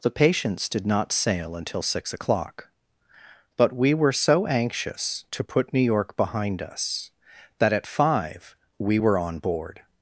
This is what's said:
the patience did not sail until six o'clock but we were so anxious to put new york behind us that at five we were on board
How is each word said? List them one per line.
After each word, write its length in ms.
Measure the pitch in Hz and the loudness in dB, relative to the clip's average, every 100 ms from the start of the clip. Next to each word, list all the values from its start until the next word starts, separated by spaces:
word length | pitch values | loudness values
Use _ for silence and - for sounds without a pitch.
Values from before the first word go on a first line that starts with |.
the 80 | 120 | -2
patience 560 | - 156 185 117 87 - | 4 2 4 -2 -4 -4
did 200 | 107 101 | -4 0
not 240 | 104 - | 0 0
sail 440 | - - 90 82 | -2 0 -2 -4
until 280 | 85 80 95 | -8 -6 -6
six 280 | - 90 - | -4 -4 -6
o'clock 580 | 90 - 101 - - - _ _ _ _ - - - _ | -8 -2 -2 -2 -12 -20 _ _ _ _ -20 -20 -20 _
but 160 | - 120 | 2 2
we 220 | 127 135 | 4 2
were 180 | 156 147 | 4 2
so 360 | - - 165 214 | 2 2 2 2
anxious 800 | 131 117 - - - - - - | 0 0 -4 -8 -6 -8 -8 -12
to 140 | - | -8
put 320 | - 131 127 | -2 -2 0
new 80 | 135 | 2
york 340 | 123 107 101 | 2 2 -2
behind 460 | - 98 110 104 92 | -2 -2 -2 -4 -4
us 500 | 76 - - - - _ _ - - _ | -8 -8 -8 -8 -12 _ _ -20 -20 _
that 160 | 110 | 2
at 120 | 104 | 2
five 720 | - - 151 135 80 90 - _ _ _ | -2 0 2 2 -2 -12 -20 _ _ _
we 200 | 101 107 | 0 4
were 220 | 110 95 | 4 2
on 220 | 85 82 | 0 -4
board 420 | 92 82 82 - _ _ | -4 -4 -6 -16 _ _